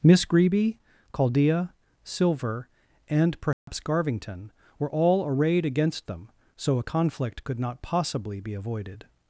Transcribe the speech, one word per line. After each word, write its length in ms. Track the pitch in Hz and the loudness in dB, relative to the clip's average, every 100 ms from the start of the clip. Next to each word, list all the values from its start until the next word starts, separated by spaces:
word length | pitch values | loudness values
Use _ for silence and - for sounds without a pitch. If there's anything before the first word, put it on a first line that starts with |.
Miss 220 | 156 180 | 8 8
Greeby, 540 | - 170 180 202 220 - _ _ _ | 6 4 4 2 0 -4 _ _ _
Chaldea, 580 | - 131 131 143 165 180 _ _ _ | -2 0 4 2 2 -4 _ _ _
Silver, 640 | - - 180 147 117 113 - _ _ _ - | -16 0 0 0 -6 -8 -12 _ _ _ -2
and 300 | 151 165 - | 2 2 0
perhaps 400 | - - - - | -4 -6 -8 -10
Garvington, 720 | - 160 156 110 - 90 104 _ _ _ | -4 -2 -2 -4 -8 -12 -14 _ _ _
were 140 | 147 | -4
all 340 | 151 170 190 147 | 2 2 2 0
arrayed 380 | 135 156 175 | 0 2 2
against 420 | 160 131 160 - - | 0 0 0 -2 -12
them, 220 | 85 98 _ _ | -12 -14 _ _
so 220 | - - 131 | -6 -2 0
a 60 | |
conflict 640 | - 160 165 - 123 - - | 0 0 0 -2 -6 -6 -8
could 140 | 120 | -6
not 220 | 123 120 | -6 -8
possibly 600 | - 175 160 123 104 98 | -4 -4 -2 -6 -6 -8
be 120 | 107 | -8
avoided. 520 | 101 104 113 92 101 - _ | -8 -6 -6 -8 -14 -20 _